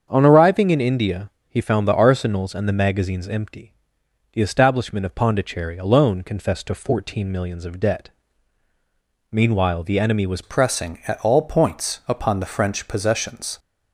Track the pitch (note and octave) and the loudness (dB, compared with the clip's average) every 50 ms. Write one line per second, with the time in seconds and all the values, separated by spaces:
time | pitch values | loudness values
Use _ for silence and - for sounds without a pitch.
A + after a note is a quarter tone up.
0 | _ _ G#2 C3+ C#3 D3 D3+ D#3 E3 F#3 G3 - G3+ F#3 E3+ C#3+ A#2+ B2 C3 B2 | _ _ 2 4 6 8 8 8 8 6 4 2 0 2 0 0 0 0 0 0
1 | A2 F#2+ F2 F2+ G#2 - _ _ _ _ _ A#2+ - - A2+ G#2+ G#2 G2 F#2+ F#2 | 0 -2 -2 -4 -8 -14 _ _ _ _ _ -4 0 0 0 2 2 2 4 6
2 | A2 B2+ C3+ - - A#2 G2+ F#2+ F#2+ F#2+ - G2 G#2 G#2 G2+ G2+ G2 G2 F#2+ G2+ | 6 6 4 4 0 -2 -2 -2 -4 -4 -6 -4 -2 -2 0 2 2 2 0 0
3 | F#2 F#2 F#2 F#2 F2+ G2 G#2+ G#2+ G#2+ - - - - _ _ _ _ _ _ _ | -2 -4 -4 -8 -6 -6 -6 -6 -6 -8 -12 -20 -20 _ _ _ _ _ _ _
4 | _ _ _ _ _ _ _ A2 G#2+ - - - C3 C3+ C3 B2 A2+ - - G#2 | _ _ _ _ _ _ _ -2 -2 0 2 4 4 4 4 0 -6 -4 -6 -6
5 | F#2+ F2+ _ - A#2+ A2+ G#2+ G2+ - - - F2 E2+ E2 E2+ F#2 F#2 G2 A2+ C#3+ | -6 -6 _ 0 0 0 2 0 -4 -4 -8 -8 -8 -8 -8 -6 0 4 4 4
6 | D3+ A#2+ G2 F2+ F2+ - G#2+ G2 - - F#2+ - - - G#2 - - - B2+ G#2 | 4 4 0 -2 -6 -8 -10 -6 -4 -4 -4 -4 -4 -8 -8 -6 -2 -4 -4 -2
7 | - - - A2 G2+ F#2+ F#2+ F#2 F2+ F2+ F2 E2+ E2 E2+ F2 F#2 A2 G#2 F2 - | -4 -6 -6 -6 -4 -4 -4 -4 -6 -6 -8 -8 -10 -10 -6 -2 0 0 0 -2
8 | _ - _ _ _ _ _ _ _ _ _ _ _ _ _ _ _ _ _ _ | _ -20 _ _ _ _ _ _ _ _ _ _ _ _ _ _ _ _ _ _
9 | _ _ _ _ _ _ - A2 A2+ A#2 A2+ F#2+ F#2 F2+ F2 E2+ E2+ E2+ G2 - | _ _ _ _ _ _ 0 2 2 2 4 2 2 0 0 -4 -4 -2 0 0
10 | G#2+ A2 A2+ G#2 G2 F#2 F#2 F2 - _ - D3 C3 A#2+ - - F2+ E2+ E2 - | 2 0 0 0 -2 -2 -4 -6 -8 _ -2 0 0 0 -2 -6 -8 -10 -12 -12
11 | - - A2 - - A2 B2 D3+ D#3 - - D#3 D#3+ - - - - - - - | -8 -8 -8 -2 0 2 2 2 0 0 0 0 0 0 -2 -8 -10 -10 -10 -10
12 | _ - A#2+ - - A#2 G#2 F#2+ F#2 - - - G#2+ G2+ G2+ - - - - G2+ | _ -6 -6 -4 -2 -2 -2 -2 -4 -6 -4 -2 -2 -2 -4 -8 -10 -8 -8 -4
13 | F#2+ G#2+ A2+ - - - - - - - - - _ _ _ _ _ _ | -2 -2 -2 -2 -4 -10 -12 -12 -12 -12 -12 -14 _ _ _ _ _ _